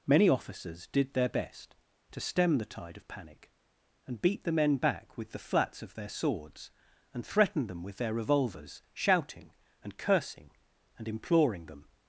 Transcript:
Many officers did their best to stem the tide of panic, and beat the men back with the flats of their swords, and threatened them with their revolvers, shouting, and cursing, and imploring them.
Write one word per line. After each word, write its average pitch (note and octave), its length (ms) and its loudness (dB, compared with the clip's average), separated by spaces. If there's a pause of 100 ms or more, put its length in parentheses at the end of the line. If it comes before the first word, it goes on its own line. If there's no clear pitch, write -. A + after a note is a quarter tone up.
Many E3 200 6
officers F2+ 600 -2
did C#3 260 0
their B2+ 160 2
best - 460 -6 (360)
to - 80 -10
stem F3 380 2
the A2 80 0
tide F2 320 -12
of - 100 -16
panic, D#2+ 440 -16 (560)
and A#2+ 140 -6
beat F#3+ 220 2
the E3+ 80 0
men D3 260 4
back B2 400 -2
with A2 140 -8
the - 80 -8
flats - 440 0
of G#2 100 -14
their G#2 160 -8
swords, E2+ 640 -4 (420)
and - 120 -8
threatened F#3 420 2
them F2 160 -6
with G2 140 -8
their A2+ 160 -2
revolvers, A2+ 680 0 (120)
shouting, - 600 0 (300)
and - 140 -10
cursing, - 540 0 (460)
and A2+ 100 -8
imploring A2 580 2
them. D2 240 -16 (180)